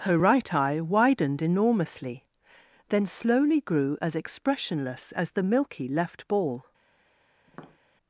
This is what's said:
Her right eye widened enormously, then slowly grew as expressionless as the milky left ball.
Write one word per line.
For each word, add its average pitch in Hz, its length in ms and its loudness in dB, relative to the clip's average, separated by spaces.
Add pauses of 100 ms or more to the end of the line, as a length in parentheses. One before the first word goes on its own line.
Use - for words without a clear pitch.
Her 175 160 2
right 196 380 2
eye 143 260 0
widened 165 600 2
enormously, 175 840 0 (640)
then 208 180 2
slowly 277 540 2
grew 147 400 0
as 165 160 -4
expressionless 151 960 -4
as 170 200 -4
the 190 120 -2
milky 196 460 -2
left 160 400 -4
ball. 165 400 -2 (1400)